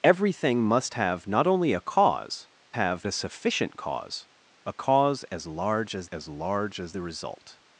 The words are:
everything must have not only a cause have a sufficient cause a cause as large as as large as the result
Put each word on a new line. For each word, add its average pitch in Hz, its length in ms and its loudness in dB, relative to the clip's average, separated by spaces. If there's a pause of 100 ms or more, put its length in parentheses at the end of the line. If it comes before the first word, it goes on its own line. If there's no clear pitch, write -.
everything 170 600 4
must 110 320 2
have 92 320 0
not 110 180 2
only 180 280 2
a 87 60 0
cause - 720 0 (260)
have 92 320 -2
a 101 40 0
sufficient - 640 -4
cause - 500 -8 (380)
a 104 80 -6
cause 139 520 2
as 85 220 -10
large 104 480 -2
as 92 140 -8
as 78 240 -12
large 98 520 -4
as 85 140 -10
the 95 100 -6
result - 580 -12 (200)